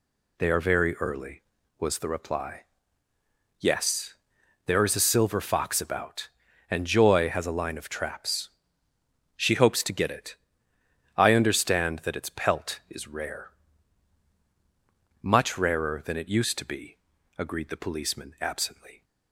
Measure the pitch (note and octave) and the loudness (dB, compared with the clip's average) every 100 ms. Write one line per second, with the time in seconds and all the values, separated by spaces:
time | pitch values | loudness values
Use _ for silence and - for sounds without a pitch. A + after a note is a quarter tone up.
0 | _ _ _ _ E2+ E2+ F2+ F2+ E2+ - | _ _ _ _ 0 2 2 2 2 -2
1 | D2 C#2 C2+ C#2+ _ _ _ _ D#2 - | -6 -6 -10 -16 _ _ _ _ -6 -4
2 | E2 D#2+ - D2+ C#2 - _ _ _ _ | -6 -6 -6 -6 -6 -14 _ _ _ _
3 | _ _ _ _ _ _ F2+ D2+ - - | _ _ _ _ _ _ 0 0 -2 -4
4 | - - _ _ _ _ - F#2 G#2 G#2 | -8 -18 _ _ _ _ 0 2 4 2
5 | - A#2 A2 G2+ - E2+ - - - C#2 | 2 4 2 0 -2 -2 0 -4 -4 -8
6 | - - - _ _ _ _ F2 E2+ G#2+ | -8 -14 -14 _ _ _ _ -4 0 6
7 | A2 F#2 E2 F2+ F2 E2+ E2+ D#2 - - | 6 6 2 -2 -4 -4 -4 -8 -10 -8
8 | D#2 - - - - _ _ _ _ _ | -8 -8 -8 -8 -8 _ _ _ _ _
9 | _ _ _ _ - - A#2+ - - F#2+ | _ _ _ _ 0 6 6 4 -4 -2
10 | D#2 D2 - - _ _ _ _ _ _ | -2 -4 -16 -20 _ _ _ _ _ _
11 | _ - G2 A2+ A2 G2 - F2+ E2 D#2+ | _ 4 6 8 4 2 2 0 0 -2
12 | - D#2 - - - D#2+ - - _ - | -6 -6 -12 -2 0 0 -4 -12 _ -16
13 | D2 D2+ D2+ - - _ _ _ _ _ | -12 -10 -10 -10 -16 _ _ _ _ _
14 | _ _ _ _ _ _ _ _ _ _ | _ _ _ _ _ _ _ _ _ _
15 | _ _ F#2 A2 - - F2 E2 D#2 D2+ | _ _ 4 4 4 0 0 2 -2 -4
16 | - E2 E2+ G#2+ A#2 - - C#2 - _ | -6 -6 0 0 0 -4 -8 -10 -12 _
17 | _ _ _ - E2 E2+ D2+ - - D#2 | _ _ _ -10 -6 -6 -8 -8 -6 -6
18 | D2 - C#2+ - D#2 - - - - - | -6 -8 -12 -8 -8 -4 -8 -8 -20 -20
19 | _ _ _ | _ _ _